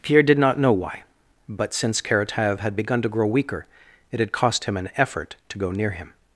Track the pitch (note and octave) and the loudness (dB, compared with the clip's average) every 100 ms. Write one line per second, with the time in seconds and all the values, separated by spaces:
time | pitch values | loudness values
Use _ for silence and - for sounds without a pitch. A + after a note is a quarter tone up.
0 | - D3+ D3 C#3+ C#3 B2+ C3+ G2 D#2+ - | 6 4 6 4 4 4 2 2 0 -10
1 | - _ _ _ - G#2 G#2 - A#2 A2 | -18 _ _ _ -14 -6 -4 -2 -2 -4
2 | - G#2+ G#2 - G#2 G2+ G#2 G2+ G#2+ B2 | 0 0 0 0 0 0 -4 -4 -2 -2
3 | A2+ A2 G#2+ B2 C#3 E2 - _ - _ | 0 0 2 2 -2 -8 -10 _ -20 _
4 | _ A#2 G#2+ - B2 - - F#2+ F#2 - | _ -4 -2 2 0 0 -4 -4 -4 -2
5 | C3 - - - _ G2+ F#2+ F#2+ G#2+ F2 | 0 -2 -10 -16 _ -6 -4 -2 -2 -4
6 | E2 _ _ | -14 _ _